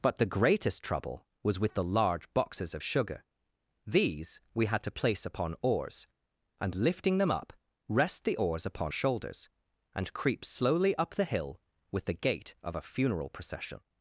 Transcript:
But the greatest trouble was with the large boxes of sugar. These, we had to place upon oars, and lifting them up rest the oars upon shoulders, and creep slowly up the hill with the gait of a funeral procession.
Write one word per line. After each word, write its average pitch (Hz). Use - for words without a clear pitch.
But 127
the 104
greatest 123
trouble -
was 101
with 107
the 95
large 90
boxes -
of 78
sugar. -
These, 107
we 113
had 107
to -
place -
upon 85
oars, 98
and 98
lifting 175
them 190
up -
rest 131
the 220
oars 82
upon 80
shoulders, -
and 95
creep -
slowly 175
up -
the 202
hill 78
with 95
the 92
gait -
of 85
a 80
funeral 95
procession. -